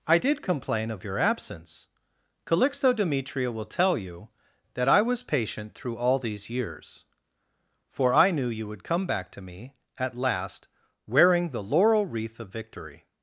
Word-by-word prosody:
I 165 Hz, +1 st, +7 dB
did 275 Hz, -, +2 dB
complain 115 Hz, -9 st, -2 dB
of 105 Hz, -4 st, -8 dB
your 95 Hz, -2 st, -5 dB
absence, 100 Hz, -, -2 dB, 0.6 s
Calixto 260 Hz, +8 st, +3 dB
Demetria 135 Hz, -, -1 dB
will 110 Hz, -2 st, -6 dB
tell 180 Hz, -, +2 dB
you 90 Hz, -5 st, -10 dB, 0.4 s
that 125 Hz, +1 st, 0 dB
I 205 Hz, -, +7 dB
was 245 Hz, +2 st, -1 dB
patient 110 Hz, -, -3 dB
through 120 Hz, -2 st, -6 dB
all 125 Hz, +2 st, +2 dB
these 105 Hz, -4 st, -6 dB
years, 125 Hz, -1 st, -6 dB, 0.8 s
for 125 Hz, -2 st, +1 dB
I 195 Hz, -, +7 dB
knew 140 Hz, -7 st, -1 dB
you 110 Hz, -2 st, -4 dB
would 105 Hz, -2 st, -10 dB
come 170 Hz, +3 st, -1 dB
back 95 Hz, -, -3 dB
to -, -, -12 dB
me 95 Hz, +9 st, -13 dB, 0.2 s
at 130 Hz, -1 st, -3 dB
last 130 Hz, +1 st, -2 dB, 0.4 s
wearing 175 Hz, +8 st, +5 dB
the 120 Hz, -7 st, -5 dB
laurel 205 Hz, -, +4 dB
wreath 115 Hz, -, -6 dB
of 110 Hz, -5 st, -10 dB
victory. 110 Hz, +1 st, -11 dB
125 Hz, 165 wpm, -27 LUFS, 110-175 Hz, 0.8 s, I